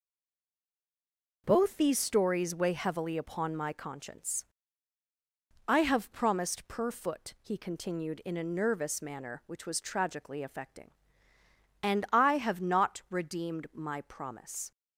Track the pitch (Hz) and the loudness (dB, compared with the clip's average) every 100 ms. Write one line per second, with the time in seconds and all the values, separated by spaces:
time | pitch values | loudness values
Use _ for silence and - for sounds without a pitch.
0 | _ _ _ _ _ _ _ _ _ _ | _ _ _ _ _ _ _ _ _ _
1 | _ _ _ _ - 226 392 - 294 262 | _ _ _ _ 4 6 6 4 2 4
2 | - 220 185 180 175 170 180 165 190 170 | 2 4 4 2 -2 2 0 2 0 0
3 | 160 160 151 - 160 160 151 151 151 139 | -2 -2 -4 -2 -2 0 -4 -6 -10 -10
4 | - - - - - _ _ _ _ _ | -14 -12 -6 -6 -8 _ _ _ _ _
5 | _ _ _ _ _ - - 277 294 262 | _ _ _ _ _ -10 2 4 6 2
6 | - - 226 185 180 - - - 233 - | 0 0 2 2 0 -6 -8 -4 -4 -2
7 | 175 156 - - - 202 - 170 - 170 | -6 -6 -12 -18 -8 -6 -4 -6 -4 -4
8 | 160 151 185 170 165 175 220 208 151 - | -4 -6 -4 -4 -2 0 0 0 -2 -4
9 | 151 139 131 120 - 170 - 160 - 208 | -6 -8 -8 -10 -12 -10 -6 -6 -4 0
10 | 180 151 - 143 135 - 131 - - _ | 0 -2 -8 -8 -6 -8 -10 -14 -20 _
11 | _ _ _ _ _ _ _ _ 202 202 | _ _ _ _ _ _ _ _ 0 2
12 | 196 226 269 294 226 180 180 180 208 - | 4 6 6 4 0 0 2 4 4 0
13 | _ 180 160 175 170 165 147 - 156 143 | _ -4 -4 -4 -4 -4 -8 -8 -6 -6
14 | - - 135 113 - - - _ _ | -8 -10 -10 -10 -12 -10 -10 _ _